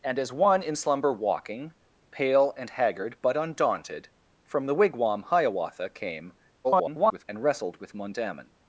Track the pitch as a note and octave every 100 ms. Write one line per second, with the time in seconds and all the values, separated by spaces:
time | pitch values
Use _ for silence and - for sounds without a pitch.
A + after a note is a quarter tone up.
0 | C3+ B2+ C3 C3 G3 F#3+ D#3+ D3+ D3+ C#3
1 | C#3+ A2+ G#2 F2 - A2 D#3 _ _ _
2 | _ - C3+ C3+ C#3 - A#2+ - A#2 -
3 | A2+ B2 B2+ C#3+ D#3+ D#3 C#3+ F#2 - D#2
4 | - _ _ _ _ C#3+ C3+ D3 G3+ B2
5 | A2+ G#2 - F3 C3+ F#2+ D#2+ - F#2+ -
6 | G2 D#2 E2+ _ _ _ E3+ F#3 - G2+
7 | G#3+ F#3 - G#2 C#3+ C3+ F#2 - G2 G#2
8 | G2+ G2+ A2 D2+ B1 _